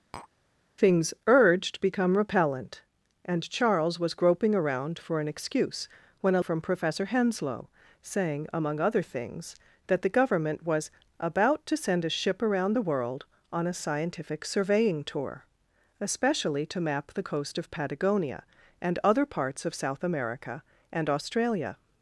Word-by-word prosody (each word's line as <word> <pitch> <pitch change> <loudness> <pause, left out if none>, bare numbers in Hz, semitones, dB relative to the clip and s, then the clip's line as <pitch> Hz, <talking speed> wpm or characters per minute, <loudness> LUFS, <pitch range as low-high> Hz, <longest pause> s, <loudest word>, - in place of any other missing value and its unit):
Things 175 -6 +5
urged 195 -7 +7
become 190 -1 +2
repellent; 185 -10 +1 0.4
and 175 -2 -1
Charles 175 -6 +2
was 170 -1 -1
groping 175 +6 +4
around 150 -2 -1
for 160 -1 -3
an 150 - -3
excuse 160 - -2 0.3
when 190 -3 +4
a 180 - +4
from 170 -2 -2
Professor 170 0 -1
Henslow, 240 +1 -1 0.3
saying, 155 -7 -3
among 150 -2 -2
other 205 +2 +3
things, 170 -1 -9 0.3
that 185 -1 +2
the 195 - +3
Government 180 - +2
was 155 -2 -1 0.3
about 200 - +2
to 310 - +1
send 180 - 0
a 165 - -1
ship 190 +6 -1
around 200 -2 +2
the 250 +2 +2
world 130 - -3 0.3
on 170 +1 -1
a 180 - -3
scientific 155 0 -4
surveying 205 -5 +2
tour, - - -7 0.5
especially 200 - 0
to 180 +1 -5
map 145 -2 -3
the 200 - -3
coast 150 -2 -4
of 165 - -8
Patagonia 150 +1 -1 0.4
and 175 -1 -1
other 275 +9 +5
parts 140 - -4
of 170 - -3
South 140 +1 -4
America 140 -4 -4 0.3
and 160 -3 -1
Australia. 225 +11 -1
175 Hz, 145 wpm, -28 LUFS, 155-200 Hz, 0.5 s, urged